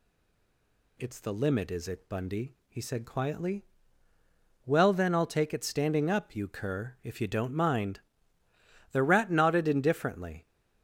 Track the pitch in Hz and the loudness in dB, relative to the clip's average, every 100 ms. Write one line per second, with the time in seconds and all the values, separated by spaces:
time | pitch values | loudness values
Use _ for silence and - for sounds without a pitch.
0 | _ _ _ _ _ _ _ _ _ _ | _ _ _ _ _ _ _ _ _ _
1 | 127 - 113 101 147 127 90 90 90 90 | -12 -8 -6 0 2 2 0 -6 -6 -10
2 | _ 98 92 101 131 _ _ - - 120 | _ -6 -4 -6 -6 _ _ -12 -6 -6
3 | 113 131 135 156 175 202 - _ _ _ | -6 -4 -4 -4 -6 -6 -10 _ _ _
4 | _ _ _ _ _ _ 123 147 196 185 | _ _ _ _ _ _ 0 6 6 6
5 | 185 170 165 156 156 - - - 151 156 | 2 2 2 0 0 -2 -4 0 2 2
6 | 151 208 - 110 98 - 98 95 120 - | 2 0 -2 -8 -8 -6 -4 -4 -6 -12
7 | 120 - 104 110 113 151 170 120 101 98 | -14 -6 -2 -2 -2 0 0 0 -2 -6
8 | _ _ _ _ _ _ _ - _ 135 | _ _ _ _ _ _ _ -20 _ 0
9 | 135 196 208 160 160 170 160 139 139 - | 4 4 4 4 4 4 2 2 2 0
10 | 135 92 87 78 _ _ _ _ | -4 -6 -10 -12 _ _ _ _